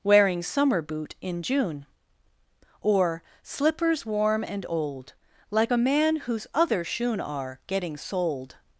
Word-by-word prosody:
Wearing 200 -3 +6
summer 265 +1 +2
boot 155 0 -7
in 175 -2 -5
June, 170 - -1 1.0
or 185 -5 +2 0.2
Slippers 315 0 +1
warm 215 0 +1
and 200 -2 -5
old 145 -5 -4 0.4
Like 220 +3 +2
a 245 - +3
man 295 +6 +4
whose 235 -7 -4
other 315 - +3
shoon 235 +3 -1
are 135 -4 -6
Getting 180 -5 -3
soled. 150 -6 -3
195 Hz, 130 wpm, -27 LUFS, 165-240 Hz, 1.0 s, Wearing